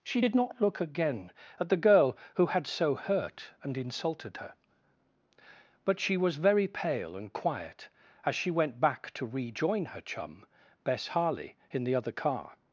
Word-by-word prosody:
She 245 - 0
did 245 -1 +3
not 245 -1 +2
look 205 -2 +2
again 150 - -2 0.3
at 180 -1 -2
the 195 - +5
girl 185 - +7 0.2
who 180 -1 +5
had 185 0 0
so 155 -5 +1
hurt 195 +4 -3
and 135 -1 -5
insulted 130 - -4
her. - - -11 1.3
But 195 0 +2
she 195 -1 +2
was 180 -4 +2
very 200 +4 +5
pale 95 - -3
and 100 0 -10
quiet - - -4 0.4
as - - +1
she 180 - 0
went 155 -7 +1
back 140 -1 +1
to 130 - -4
rejoin 135 - -2
her - - -11
chum, - - -9 0.4
Bess - - -1
Harley, 170 -1 -1
in 130 -3 -2
the 130 +1 +1
other 125 - -1
car. - - -3
165 Hz, 170 wpm, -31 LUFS, 130-195 Hz, 1.3 s, girl